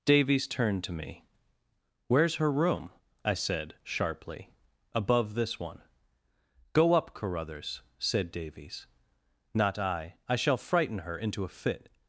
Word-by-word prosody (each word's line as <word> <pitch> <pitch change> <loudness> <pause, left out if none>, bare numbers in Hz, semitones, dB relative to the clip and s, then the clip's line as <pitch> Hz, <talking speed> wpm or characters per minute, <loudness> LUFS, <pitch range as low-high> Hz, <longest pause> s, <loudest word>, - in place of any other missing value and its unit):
Davies 140 -2 +6
turned 105 -9 0
to - - -7
me. 80 -3 -9 0.8
"Where's 160 +6 +5
her 155 -2 +3
room?" 165 +5 +1 0.3
I - - +2
said, - - -2
sharply. - - -4 0.4
"Above 115 -1 +2
this 115 0 -1
one." 85 -2 -9 0.9
"Go 165 +2 +7
up, 165 - +3
Carruthers," 80 -6 -6
said 85 -3 0
Davies. 80 -3 -9 0.7
"Not 105 -2 +2
I, 85 -4 -3
I 125 0 +1
shall 135 +2 +4
frighten 145 - +1
her 85 0 -6
into 105 -2 -3
a 90 - -5
fit." - - -4
110 Hz, 135 wpm, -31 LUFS, 90-140 Hz, 0.9 s, Go